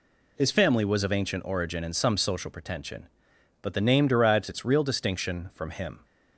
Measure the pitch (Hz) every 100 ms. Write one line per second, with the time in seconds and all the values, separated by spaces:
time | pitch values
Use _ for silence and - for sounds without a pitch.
0 | _ _ _ - 135 - 185 117 101 104
1 | 98 101 95 95 - 95 85 85 82 85
2 | 127 101 - 90 78 80 - 85 - -
3 | - _ _ _ _ _ 101 101 110 135
4 | 143 120 113 107 98 - 117 143 139 117
5 | 104 92 - 87 90 - 80 82 85 -
6 | _ _ _